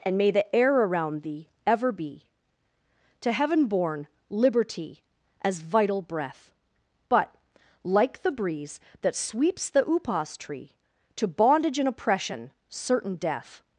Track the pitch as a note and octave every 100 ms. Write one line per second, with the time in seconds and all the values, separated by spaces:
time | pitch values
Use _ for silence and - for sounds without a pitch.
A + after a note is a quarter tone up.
0 | F#3+ F#3+ G3+ G3 - A3+ C4 C4+ G#3 F3
1 | D#3+ D3+ D#3 D3+ - _ - A3 B3+ F#3
2 | D3+ - _ _ _ _ _ _ _ _
3 | _ _ A#3+ A3 D4 E4 B3+ F#3+ E3+ D3+
4 | C#3+ _ _ G#3 B3+ A#3 A3+ - D#3 -
5 | _ _ _ _ G3 F3+ D#3+ A3 G3+ G3
6 | E3+ D#3+ C3+ - _ _ _ _ _ _
7 | _ A3 - _ _ _ _ _ F3 G3
8 | C4 - F#4 B3+ F#3+ D3+ D3 - _ _
9 | F#3 - - G#3+ D#4+ F#4 - C#4 - E4
10 | - F3+ D3+ - - C#3 - _ _ _
11 | _ - G3+ D3+ A3+ D4+ D#4 C4+ C4+ B3
12 | - F#3+ - A#2 A#2+ _ _ - - B3
13 | G3+ F3+ E3+ C3 - - _